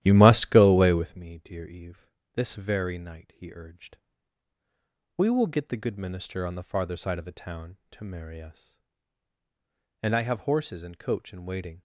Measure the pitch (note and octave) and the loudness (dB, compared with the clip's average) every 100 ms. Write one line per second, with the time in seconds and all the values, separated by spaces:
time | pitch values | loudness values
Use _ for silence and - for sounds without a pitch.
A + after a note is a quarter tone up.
0 | G2 G2+ G#2+ A#2 - A2+ G2+ F#2 F#2 E2+ | 6 10 10 8 4 6 8 6 4 4
1 | E2 F2+ E2+ E2 - E2+ E2 F2 E2+ F2 | -2 -10 -16 -18 -16 -16 -14 -16 -18 -20
2 | _ _ _ - B2 - G2 G2+ F2+ F2 | _ _ _ -6 -6 -6 -4 -2 -2 -6
3 | E2+ E2 - _ F2 E2+ E2 E2+ - - | -12 -16 -20 _ -16 -16 -18 -20 -20 -20
4 | _ _ _ _ _ _ _ _ _ _ | _ _ _ _ _ _ _ _ _ _
5 | _ - G#3 B3 G#3+ D3 - A#2+ A#2 G2+ | _ -2 0 2 0 -2 -4 -6 -6 -6
6 | F#2+ F#2 - F#2 F2+ F2+ - G2 F2 F2 | -8 -8 -8 -6 -6 -6 -6 -4 -4 -6
7 | G2 F2 E2+ - - E2 E2 F#2+ _ - | -6 -6 -8 -14 -12 -12 -14 -20 _ -16
8 | G#2 F2 D#2+ E2 D#2 - _ _ _ _ | -12 -12 -12 -14 -16 -20 _ _ _ _
9 | _ _ _ _ _ _ _ _ _ _ | _ _ _ _ _ _ _ _ _ _
10 | A2 A#2 A#2 A#2+ - D3+ - F2 F2 F2 | -2 -2 -2 -6 -2 -4 -4 -12 -14 -12
11 | - G#2+ - F#2 F2 F#2 F2 E2 | -6 -6 -6 -14 -8 -8 -8 -14